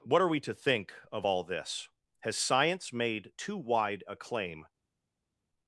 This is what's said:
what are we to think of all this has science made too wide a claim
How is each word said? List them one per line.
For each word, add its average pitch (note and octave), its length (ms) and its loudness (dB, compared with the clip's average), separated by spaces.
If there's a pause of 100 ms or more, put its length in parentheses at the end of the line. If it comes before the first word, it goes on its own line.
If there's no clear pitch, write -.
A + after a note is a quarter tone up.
what D3+ 180 6
are F#3 60 6
we D#3+ 140 2
to A2+ 120 -6
think A#2 400 0 (180)
of G#2 160 -2
all F#2 180 2
this - 460 -6 (300)
has A2 180 -4
science D3+ 560 2
made A#2 440 -2
too G#3 200 -8
wide A2 500 0
a G2+ 80 -8
claim E2+ 520 -8 (1000)